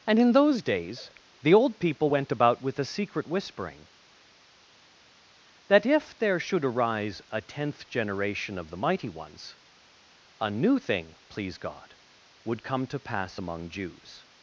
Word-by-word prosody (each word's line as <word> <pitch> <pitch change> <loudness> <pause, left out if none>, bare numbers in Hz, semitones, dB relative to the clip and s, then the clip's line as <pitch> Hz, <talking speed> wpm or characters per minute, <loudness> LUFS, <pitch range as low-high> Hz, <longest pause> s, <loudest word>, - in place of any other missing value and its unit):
And 215 +1 +5
in 240 0 +7
those 275 -2 +6
days 85 - -4 0.3
the 155 - +6
old 225 0 +6
people 155 -3 +1
went 140 -1 0
about 120 0 +4
with 135 +2 -5
a 140 - 0
secret 165 -1 -5
whispering, 190 +6 -6 1.8
that 205 +1 +8
if 295 +4 +2
there 205 -8 +2
should 175 0 -2
arise 115 -6 -1
a 110 - -2
tenth 145 +5 -8
generation 100 -3 -3
of 80 -3 -10
the 90 - -12
mighty 180 - -1
ones, 80 -6 -14 0.8
a 110 - -1
new 210 - +3
thing, 80 - -4
please 95 -5 -8
God, - - -12 0.5
would 115 0 -5
come 130 0 -3
to 145 +1 -7
pass 95 -4 -6
among 85 -3 -9
Jews. 95 -1 -11
130 Hz, 150 wpm, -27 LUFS, -, 1.8 s, that